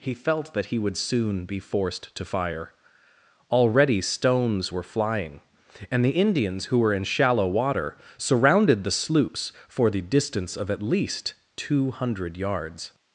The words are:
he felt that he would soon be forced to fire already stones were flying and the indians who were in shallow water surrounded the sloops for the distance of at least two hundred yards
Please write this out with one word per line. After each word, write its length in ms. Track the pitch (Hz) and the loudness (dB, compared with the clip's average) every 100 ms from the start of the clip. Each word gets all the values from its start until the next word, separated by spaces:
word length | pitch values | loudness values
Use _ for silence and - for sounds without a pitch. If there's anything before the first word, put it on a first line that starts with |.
he 120 | 131 | -6
felt 400 | 120 - 160 147 | -4 -2 -2 -2
that 120 | 104 98 | -6 -2
he 120 | 120 | -2
would 180 | 104 95 | -2 -4
soon 480 | - 123 110 98 | -2 0 0 -2
be 140 | 90 98 | -4 -8
forced 580 | - 104 92 - - | -4 -2 -2 -4 -14
to 100 | - | -12
fire 520 | 92 95 87 80 82 _ _ _ _ _ _ _ _ | -6 -4 -4 -6 -10 _ _ _ _ _ _ _ _
already 520 | 123 120 117 143 101 | 2 4 4 4 2
stones 680 | - - 127 127 120 101 92 | -2 0 2 2 2 0 -2
were 140 | 90 | -6
flying 560 | - 110 107 110 80 71 _ _ _ - - | -6 -2 -2 -2 -6 -12 _ _ _ -20 -4
and 140 | 123 | 0
the 60 | 123 | 2
indians 560 | 151 214 170 101 95 - | 2 2 2 0 -4 0
who 140 | 123 | 2
were 140 | 110 | 4
in 120 | 98 95 | 2 -2
shallow 420 | - 135 120 92 | 2 2 4 2
water 480 | 101 131 127 73 - - - | 2 0 -2 -4 -10 -20 -12
surrounded 680 | - 123 135 185 202 110 | 0 4 6 6 4 4
the 80 | 95 | 2
sloops 600 | - - 160 113 - - - - | -4 0 2 2 -4 -12 -14 -12
for 200 | - 113 | 0 0
the 120 | 101 | 0
distance 560 | 87 139 - 104 90 - | 0 0 0 -6 -6 -6
of 120 | 98 | -4
at 120 | 98 | -4
least 520 | 107 104 - - - - _ - | -2 -2 -2 -6 -10 -14 _ -16
two 360 | - 143 135 | -2 0 0
hundred 440 | 113 123 101 87 85 | -2 -4 -4 -6 -4
yards 560 | 98 95 80 82 - _ _ | -4 -4 -6 -12 -16 _ _